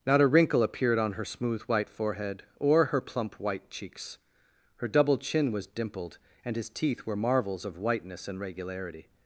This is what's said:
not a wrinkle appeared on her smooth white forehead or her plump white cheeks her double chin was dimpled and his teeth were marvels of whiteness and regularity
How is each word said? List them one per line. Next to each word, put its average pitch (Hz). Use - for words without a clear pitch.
not 139
a 143
wrinkle 151
appeared 117
on 107
her 107
smooth 117
white 107
forehead 101
or 151
her 139
plump -
white 101
cheeks -
her 120
double 139
chin 147
was 104
dimpled 101
and 120
his 113
teeth -
were 107
marvels 104
of 87
whiteness 92
and 95
regularity 92